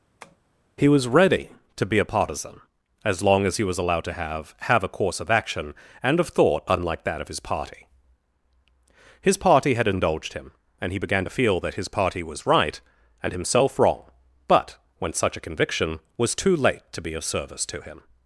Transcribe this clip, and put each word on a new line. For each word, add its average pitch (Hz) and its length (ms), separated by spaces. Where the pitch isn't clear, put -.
He 143 80
was 139 220
ready 135 400
to 117 100
be 101 140
a 92 60
partisan 78 560
as 95 180
long 98 240
as 92 120
he 110 80
was 90 120
allowed 87 280
to 85 80
have 78 480
have 117 200
a 92 140
course 95 240
of 85 100
action 90 440
and 151 200
of 165 80
thought 85 400
unlike 87 340
that 78 180
of 73 60
his - 140
party. - 460
His 196 160
party 151 360
had 110 160
indulged 87 460
him, - 180
and 92 120
he 95 120
began 95 200
to - 140
feel 104 240
that 82 200
his 90 80
party 92 340
was 78 220
right 127 340
and 85 100
himself 123 460
wrong, 92 320
but - 280
when 80 160
such - 200
a - 120
conviction 80 520
was 120 160
too 190 200
late 117 280
to - 80
be 80 140
of 78 100
service 73 480
to 73 80
him. 78 220